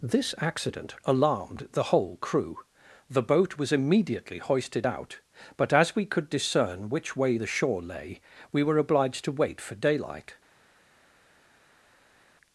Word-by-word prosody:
This 255 +3 0
accident 155 -1 -4
alarmed 140 +3 +1
the - - -1
whole - - +3
crew; - - -2 0.5
the 135 0 +1
boat 150 +6 +2
was 145 0 -1
immediately 175 +9 +1
hoisted 135 -3 -1
out, - - -5 0.3
but - - 0
as 165 0 +6
we 210 -3 0
could 175 -4 -3
discern 105 -8 0
which 155 +4 -4
way 130 -3 +1
the 110 -2 -4
shore 90 - 0
lay, 85 +1 -12 0.3
we 145 0 +2
were 155 0 +2
obliged 140 -4 +2
to 155 - -2
wait 150 +2 -1
for - - -11
daylight. 150 -3 -2
145 Hz, 140 wpm, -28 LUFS, 130-155 Hz, 0.5 s, as